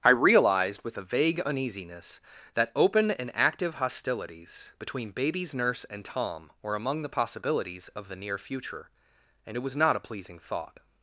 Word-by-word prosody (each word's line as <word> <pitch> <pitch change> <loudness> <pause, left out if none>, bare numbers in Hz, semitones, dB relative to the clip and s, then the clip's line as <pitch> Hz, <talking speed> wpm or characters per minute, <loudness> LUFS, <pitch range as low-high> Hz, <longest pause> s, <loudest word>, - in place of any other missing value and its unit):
I - - +10
realized, 95 +1 +7
with 115 - -8
a - - -6
vague 155 - +2
uneasiness, 105 - -5 0.3
that 115 0 +3
open 215 +2 +5
and 125 -11 -4
active 170 -3 +3
hostilities 125 -10 -4
between 115 -5 -6
baby's 160 - -2
nurse 125 -1 0
and 100 -1 -11
Tom 80 -1 -5
were 105 0 -2
among 135 +9 -2
the 145 - -5
possibilities 90 -7 -2
of 105 -1 -11
the 95 - -9
near 100 +1 -4
future, 130 +6 -8 0.6
and 110 - -8
it - - -2
was 135 +1 -4
not 160 +2 +5
a - - -8
pleasing 95 -6 -11
thought. - - -7
120 Hz, 170 wpm, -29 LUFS, 95-140 Hz, 0.6 s, I